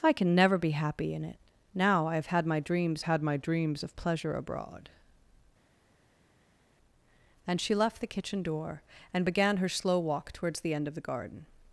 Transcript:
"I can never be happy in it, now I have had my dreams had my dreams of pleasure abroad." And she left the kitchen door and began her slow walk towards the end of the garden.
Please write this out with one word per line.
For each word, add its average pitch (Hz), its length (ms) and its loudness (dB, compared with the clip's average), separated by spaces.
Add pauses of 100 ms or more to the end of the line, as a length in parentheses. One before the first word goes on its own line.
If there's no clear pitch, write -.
"I 320 100 8
can 175 200 4
never 185 240 6
be 165 140 0
happy 156 420 -2
in 156 100 -6
it, 160 140 -12 (360)
now 185 340 4
I 160 80 0
have 156 120 0
had 175 180 2
my 160 140 2
dreams 170 440 0
had 160 200 0
my 147 140 0
dreams 160 460 0
of - 140 -10
pleasure 160 380 -2
abroad." - 540 -8 (2500)
And 180 120 0
she - 160 0
left 214 260 2
the 233 60 -6
kitchen 196 360 -6
door 156 380 -6 (320)
and 180 120 2
began 196 320 2
her 180 120 0
slow 180 300 0
walk 156 320 -4
towards - 280 -6
the 160 140 -2
end 147 140 -2
of 143 80 -8
the 170 60 -6
garden. 131 440 -8 (280)